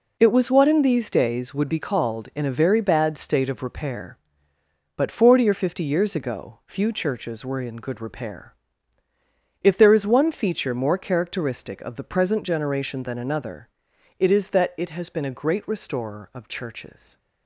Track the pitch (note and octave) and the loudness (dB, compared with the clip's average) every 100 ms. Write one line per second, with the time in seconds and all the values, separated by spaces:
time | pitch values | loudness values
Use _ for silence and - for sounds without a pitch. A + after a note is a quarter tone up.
0 | _ _ A3+ A#3+ A#3+ C4 C#4+ D#4 C4+ B3 | _ _ 4 6 4 4 6 4 4 2
1 | A3 D#3+ A#2+ A#2+ B2+ C#3 C#3+ D#3+ - F#3+ | 2 0 2 -2 -4 -4 -2 -2 -2 0
2 | B2 A2+ A2 - C#3+ B2+ E3 A3 G3 D#3 | 0 -4 -8 -6 -4 2 4 4 2 2
3 | D#3 D3+ - C#3+ C3+ C3 B2+ - D3 A#2 | 2 -2 -2 0 0 -4 -8 -6 -6 -6
4 | F2+ - _ _ _ _ _ _ _ - | -10 -16 _ _ _ _ _ _ _ -4
5 | C3+ - A#3+ B3+ A3+ G3 F3 - D3+ D3 | -4 6 6 8 4 0 -2 -2 -2 0
6 | G#3 D#3+ B2+ G2 - - _ - G#3+ A3 | 0 -2 -6 -8 -10 -20 _ -2 -2 -2
7 | D3+ B2 - A2+ B2+ C3 B2 A2+ A2 A2+ | -4 -4 -8 -10 -6 -6 -6 -8 -8 -8
8 | A2+ - A#2 F2+ - _ _ _ _ _ | -8 -8 -10 -10 -16 _ _ _ _ _
9 | _ _ _ _ _ _ G3+ F3+ G#3+ G#3+ | _ _ _ _ _ _ 2 6 6 6
10 | G3+ A#3+ D#4+ - F#3+ E3 C3 B2 C3+ F#3 | 4 2 2 0 -4 -2 -4 -2 0 -2
11 | - F3 F3 G3 D3 B2 - G2 - A#2 | 0 -2 -2 -4 -4 -6 -10 -10 -10 -12
12 | - F3+ F#3 G#3+ - D#3+ D3 C#3 C3+ C3+ | -4 0 0 0 -2 -2 -2 -2 -4 -6
13 | B2 A#2+ B2 D3+ B2 D#2+ - _ _ _ | -6 -6 -4 -4 -6 -14 -18 _ _ _
14 | _ _ F#3 G3+ F#3+ F#3+ F3+ - F3 D#3+ | _ _ 2 2 2 0 0 -2 -8 -6
15 | F3 E3 C#3 B2 D#3 G3 - G#3+ - C3 | -8 -6 -6 -4 -2 -2 -4 -8 -6 -6
16 | A2 G#2 G#2 B2+ A2+ - A#2+ - - - | -6 -10 -14 -18 -14 -12 -10 -12 -18 -20
17 | - - _ _ | -20 -20 _ _